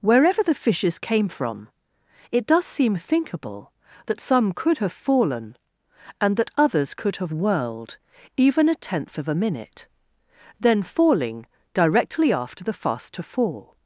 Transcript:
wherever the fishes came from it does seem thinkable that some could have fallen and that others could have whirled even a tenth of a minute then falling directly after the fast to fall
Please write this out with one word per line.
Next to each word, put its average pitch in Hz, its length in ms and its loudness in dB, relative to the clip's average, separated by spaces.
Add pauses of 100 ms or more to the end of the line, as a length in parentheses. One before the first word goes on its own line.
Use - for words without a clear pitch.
wherever 277 420 4
the 320 120 2
fishes 180 440 -2
came 214 300 -2
from 110 400 -8 (640)
it 240 160 -2
does 339 180 4
seem 233 300 0
thinkable 170 760 -6 (360)
that - 120 -4
some 233 320 2
could - 280 0
have 196 120 -2
fallen 135 680 -2 (640)
and 202 180 0
that - 200 -2
others 170 360 2
could - 240 -4
have 175 140 -6
whirled 143 680 -4 (400)
even 277 300 4
a 320 80 2
tenth - 420 -6
of 147 100 -6
a 156 80 -2
minute 170 520 -6 (720)
then 226 220 2
falling 147 640 0 (280)
directly 202 600 2
after 123 300 -6
the 208 100 -6
fast - 400 -6
to 170 100 -10
fall 160 520 -4 (100)